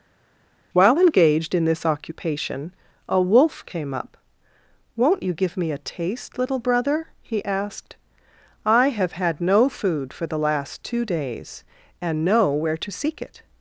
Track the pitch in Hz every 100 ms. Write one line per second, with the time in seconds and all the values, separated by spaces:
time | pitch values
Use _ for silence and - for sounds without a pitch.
0 | _ _ _ _ _ _ _ 185 196 294
1 | 359 190 160 156 160 175 160 160 165 147
2 | - 160 165 147 - 131 160 _ _ _
3 | - 190 185 226 311 - - 170 147 135
4 | - _ _ _ _ _ _ _ _ -
5 | 262 381 185 170 185 - 165 143 - -
6 | 170 247 - - 254 269 247 240 247 302
7 | 320 _ _ 220 202 196 202 - _ -
8 | _ _ _ _ _ _ 214 233 269 220
9 | 180 175 180 156 175 202 269 - 196 156
10 | 135 - 160 156 151 151 143 - - 240
11 | 233 165 135 110 - - _ _ _ _
12 | 175 156 165 226 170 143 160 160 - -
13 | 285 - - - _ _